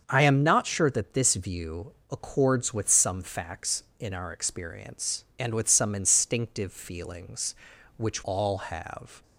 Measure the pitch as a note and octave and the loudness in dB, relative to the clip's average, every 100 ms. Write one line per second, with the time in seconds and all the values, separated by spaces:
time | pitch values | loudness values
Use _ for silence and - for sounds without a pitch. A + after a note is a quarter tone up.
0 | - C3 D3 C#3 D3+ A3 - - D#3 B2 | 2 4 6 6 6 4 2 2 2 2
1 | G2+ C3+ B2+ - G2 F2 E2 E2 E2 _ | -2 0 2 2 -2 -6 -6 -8 -10 _
2 | _ - - - C3 B2+ - G#2+ - - | _ -12 -4 2 4 4 0 -4 2 4
3 | G#2 F#2 F#2 - E2+ F#2 - - _ _ | 4 -2 -6 -8 -8 -8 -4 -4 _ _
4 | G#2+ F#2 F2 E2+ - - E2+ G2+ G2+ - | -8 -6 -8 -6 -6 -6 -10 -12 -16 -8
5 | - - _ - B2 A2 A2 - G#2+ G2+ | -6 -6 _ -6 -4 0 4 4 4 0
6 | F#2+ - - A#2+ A#2 - F#2+ - - F2 | 4 4 4 -2 -2 -4 -6 -8 -12 -10
7 | D#2+ F2 G2+ A2+ - - - - - - | -8 -10 -12 -8 -8 -8 -20 -20 -20 -4
8 | A2 - - F#2+ G#2 F#2+ - E2 - - | -4 -4 -4 0 0 -2 -4 -8 -10 -14
9 | - - _ | -16 -20 _